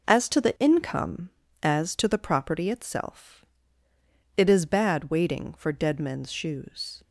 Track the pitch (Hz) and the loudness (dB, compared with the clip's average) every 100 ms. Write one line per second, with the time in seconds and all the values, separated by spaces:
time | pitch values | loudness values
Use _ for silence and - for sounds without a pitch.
0 | - 226 - 294 - - 285 330 - - | 4 2 4 0 0 2 4 4 2 -4
1 | - - 175 _ _ _ 156 151 165 - | -4 -8 -14 _ _ _ 0 0 0 -2
2 | 208 214 - 143 - 165 185 240 - - | 0 0 0 0 0 -4 -4 -6 -6 -6
3 | - - - - _ _ _ _ _ _ | -8 -12 -20 -20 _ _ _ _ _ _
4 | _ _ _ - 190 196 156 190 214 156 | _ _ _ 2 6 6 4 0 2 0
5 | 139 160 170 135 - - 160 143 156 143 | -2 0 0 -2 -8 -6 -6 -2 -2 0
6 | 143 135 131 - 160 139 - - - - | -4 -6 -8 -8 -6 -8 -12 -12 -12 -12
7 | _ | _